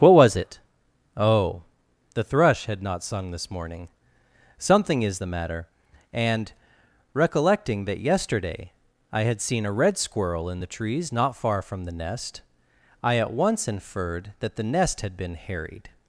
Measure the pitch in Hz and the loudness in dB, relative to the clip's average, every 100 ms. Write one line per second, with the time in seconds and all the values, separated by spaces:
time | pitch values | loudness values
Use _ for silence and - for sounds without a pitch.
0 | 165 175 120 95 - - _ _ _ _ | 10 10 8 6 -6 -12 _ _ _ _
1 | _ - 107 110 90 90 - _ _ _ | _ 0 4 4 2 -4 -16 _ _ _
2 | _ - 107 135 170 123 - 101 98 90 | _ -6 0 4 4 4 -4 -6 -4 -6
3 | - 104 92 85 - 92 82 85 85 _ | -6 -6 -6 -8 -8 -8 -8 -10 -14 _
4 | _ _ _ _ _ _ - 202 202 139 | _ _ _ _ _ _ 4 4 4 0
5 | 107 92 92 87 85 82 85 _ _ - | 0 -2 -6 -4 -4 -6 -10 _ _ -20
6 | _ 117 117 110 107 - _ _ _ _ | _ -4 -2 -2 -6 -14 _ _ _ _
7 | _ 135 165 156 160 202 - 104 98 95 | _ 0 0 2 2 2 0 -4 -4 -4
8 | 120 185 - 110 87 80 90 _ _ _ | 0 0 0 -4 -4 -8 -12 _ _ _
9 | _ 110 110 110 - 120 104 104 175 - | _ -2 0 -2 -2 -2 -2 2 0 0
10 | - 110 90 85 87 90 90 - 110 135 | -6 -2 -2 -2 -4 -6 -8 -6 -4 -4
11 | 170 120 131 120 117 101 - 98 87 85 | -4 -2 -2 0 -2 -2 -4 -10 -8 -8
12 | 82 120 - - _ _ _ _ _ _ | -6 -6 -10 -16 _ _ _ _ _ _
13 | 120 120 107 120 196 220 - 101 - 101 | 0 0 0 0 0 0 -4 -6 -6 -6
14 | 87 85 104 - 110 - 110 160 175 - | -4 -4 -8 -8 -8 -4 -2 0 0 -2
15 | 101 92 90 82 - 90 80 95 - _ | -8 -6 -8 -8 -8 -8 -8 -14 -20 _